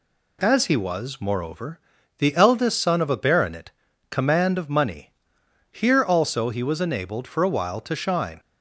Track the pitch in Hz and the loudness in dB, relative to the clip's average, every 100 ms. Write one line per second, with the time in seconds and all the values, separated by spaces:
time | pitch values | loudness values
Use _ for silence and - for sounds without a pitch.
0 | _ _ _ _ 196 262 - 135 92 92 | _ _ _ _ 2 2 4 2 0 -4
1 | 127 131 101 101 82 82 123 165 _ _ | -8 -6 -2 -2 -4 -8 -12 -12 _ _
2 | _ _ 147 147 208 240 247 - - 170 | _ _ 0 6 6 6 0 0 0 0
3 | 156 127 135 170 92 82 - _ _ _ | 0 0 2 2 0 -6 -16 _ _ _
4 | _ - 135 160 185 185 147 147 131 76 | _ -2 0 2 2 -2 -2 0 0 -4
5 | - _ _ _ _ _ _ - 226 269 | -18 _ _ _ _ _ _ -2 2 2
6 | 202 175 156 - 117 113 123 156 175 117 | 2 2 2 -2 -4 -2 -4 -2 -2 -4
7 | 92 107 127 - 190 127 90 101 - 160 | -4 -8 -6 -2 0 0 -2 -6 -6 -6
8 | - 175 95 78 _ _ | -2 -2 -4 -10 _ _